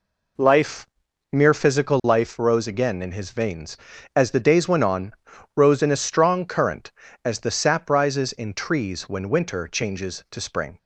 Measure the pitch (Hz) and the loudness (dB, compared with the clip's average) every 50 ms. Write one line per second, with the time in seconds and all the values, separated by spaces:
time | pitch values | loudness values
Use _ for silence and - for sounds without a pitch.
0 | _ _ _ _ _ _ _ - 131 131 139 151 147 - - - - _ _ _ | _ _ _ _ _ _ _ 2 4 6 6 6 4 0 -6 -16 -18 _ _ _
1 | _ _ _ _ _ _ - 139 147 151 147 - - 151 127 143 139 - 147 131 | _ _ _ _ _ _ 2 4 4 4 4 4 2 2 2 2 0 2 0 0
2 | 120 120 113 117 117 - - - 117 117 117 117 107 117 98 107 127 123 98 90 | 4 4 2 2 2 -2 -4 -2 0 2 2 2 0 -4 -4 -2 -2 -2 -2 -4
3 | 92 92 90 104 95 90 - 117 113 107 87 80 78 - - _ - - - - | -8 -8 -8 -10 -10 -8 -6 -4 -4 -4 -4 -8 -12 -16 -16 _ -20 -20 -20 -20
4 | - _ _ 143 131 113 - 131 107 143 156 175 160 - 180 160 120 98 92 92 | -20 _ _ 0 0 2 0 2 4 4 4 4 2 2 0 2 2 0 0 -4
5 | 92 101 - _ _ _ - - - _ _ - 143 143 147 131 156 147 143 135 | -8 -12 -14 _ _ _ -20 -20 -20 _ _ 4 6 6 6 4 2 0 0 -2
6 | - - - 160 160 175 180 180 175 180 - - 139 101 76 65 _ - _ _ | -4 -2 2 2 2 2 2 -2 -6 -4 -2 0 0 0 -2 -6 _ -20 _ _
7 | - - - _ _ 123 110 - - 120 - - - 156 156 165 _ - 147 143 | -20 -20 -20 _ _ -6 -6 -4 -6 -6 -4 0 0 0 0 0 _ 0 0 2
8 | 143 143 135 139 131 123 - - 113 107 95 - - - 170 147 110 95 90 85 | 2 0 -2 -2 -4 -4 -6 -8 -10 -8 -8 -10 -4 -4 -2 -2 -2 -4 -6 -8
9 | - - 101 95 95 98 127 175 175 - - 90 85 78 - - 123 104 98 87 | -8 -8 -6 -6 -2 0 0 -2 -2 -2 -6 -8 -8 -6 -6 -4 -4 -4 -4 -6
10 | 95 92 90 - _ _ - 117 - - - 90 78 69 90 _ _ | -8 -8 -8 -12 _ _ -12 -12 -12 -6 -6 -6 -6 -6 -10 _ _